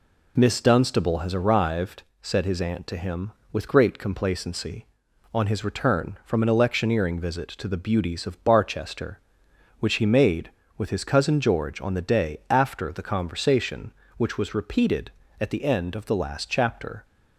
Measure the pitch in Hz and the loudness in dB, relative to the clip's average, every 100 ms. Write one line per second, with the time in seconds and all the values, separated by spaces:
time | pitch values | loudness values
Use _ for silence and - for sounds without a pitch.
0 | _ _ _ - 120 - 123 120 127 117 | _ _ _ 2 4 4 4 4 4 0
1 | 87 82 90 92 98 110 82 82 92 - | 0 -2 -2 -2 2 2 2 -2 -6 -10
2 | _ _ - 101 92 87 85 85 - 87 | _ _ -2 -2 0 -2 -2 -4 -8 -8
3 | 90 87 101 _ _ 107 - 143 107 - | -6 -6 -8 _ _ -6 2 4 4 2
4 | 107 92 98 90 90 85 - 95 - _ | -6 -2 -2 -2 -6 -8 -10 -12 -16 _
5 | _ _ _ 113 104 104 104 - 135 90 | _ _ _ -2 0 0 -4 -2 0 0
6 | - 98 - 113 113 113 120 - 113 113 | -2 -12 -4 0 2 4 2 2 0 0
7 | 90 85 87 82 78 - 104 90 95 110 | 0 -2 -4 -6 -10 -8 -6 -4 0 0
8 | 90 85 - 87 - 113 95 - 69 - | 0 -4 -8 -2 4 4 4 -6 -10 -10
9 | - - _ _ _ _ _ _ 110 - | -12 -14 _ _ _ _ _ _ -2 2
10 | 107 123 127 80 - _ _ - 107 98 | 4 6 4 2 -6 _ _ -8 -4 -4
11 | - 139 139 151 123 85 73 76 98 92 | 2 2 4 2 2 2 -2 -6 -4 -4
12 | 87 113 80 76 _ 127 135 - 80 80 | 2 0 0 -6 _ 2 2 -2 -8 -8
13 | - 101 87 90 - 131 - 60 - _ | -4 -4 -4 -2 2 2 0 -10 -14 _
14 | _ - 113 - 104 107 - - 240 76 | _ -4 -2 -2 -4 -4 -2 0 2 0
15 | - _ _ - 104 110 143 110 87 107 | -6 _ _ -8 -6 -2 0 0 -2 -8
16 | - 101 73 73 - - 117 - - - | -4 -2 -2 -8 -4 0 0 -2 -14 -14
17 | _ _ _ | _ _ _